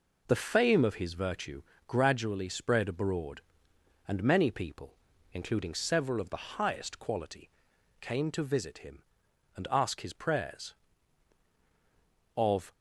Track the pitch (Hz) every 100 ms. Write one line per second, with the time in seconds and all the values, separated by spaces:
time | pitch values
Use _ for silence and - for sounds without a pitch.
0 | _ _ - 123 - 220 240 208 113 -
1 | 87 85 95 - - 69 - _ - 120
2 | 135 127 113 98 92 - - 117 98 87
3 | 98 92 76 69 _ _ _ _ _ _
4 | - 98 110 185 143 - 87 - 69 _
5 | _ _ _ 90 - 110 87 80 - 165
6 | 131 117 90 80 - - 202 - - -
7 | - 104 78 - - _ _ _ _ _
8 | - 120 156 160 143 135 90 - 73 69
9 | _ _ _ _ _ - 92 135 123 -
10 | 95 - - 147 71 - - _ _ _
11 | _ _ _ _ _ _ _ _ _ _
12 | _ _ _ - 110 98 - _